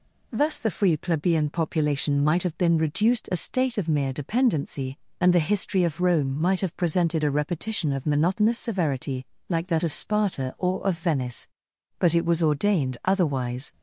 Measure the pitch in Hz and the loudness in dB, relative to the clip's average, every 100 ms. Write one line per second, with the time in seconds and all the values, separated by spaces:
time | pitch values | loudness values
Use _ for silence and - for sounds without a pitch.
0 | _ _ _ 220 302 - 214 - 196 156 | _ _ _ -2 -2 0 -4 0 0 0
1 | - 160 175 165 151 - 160 160 147 143 | -2 0 2 0 0 -2 -2 0 0 0
2 | - 143 147 175 180 - 170 165 156 - | 0 2 2 0 -2 0 2 2 0 0
3 | 220 247 - - - - 262 214 165 147 | 0 0 -2 -4 -2 -2 -2 -2 0 0
4 | 135 131 139 233 262 160 - - 131 139 | 0 -4 -4 0 2 0 -4 -6 -6 -8
5 | - - 180 175 151 202 - 190 175 - | -18 0 2 2 2 -2 0 0 0 0
6 | 180 170 135 135 175 190 185 - 170 180 | 2 2 0 0 0 0 -2 -2 0 2
7 | 170 160 147 143 147 175 - 214 147 139 | 2 2 0 0 -2 -4 -4 -2 -2 0
8 | 147 147 165 - 214 240 - 185 156 131 | 0 2 0 2 0 0 -4 -2 0 -2
9 | - 131 - - _ 165 170 160 165 - | -4 -6 -6 -20 _ -4 0 0 0 -4
10 | - 214 208 - 131 - 180 185 - 165 | -2 0 0 -2 -4 -2 -2 0 -2 -2
11 | 175 143 123 - - _ _ _ _ _ | 0 0 -2 -6 -12 _ _ _ _ _
12 | 175 165 165 165 160 147 208 190 131 131 | 2 2 0 2 2 2 0 0 0 -2
13 | - 190 156 135 123 123 - _ | -2 0 0 0 -2 -4 -8 _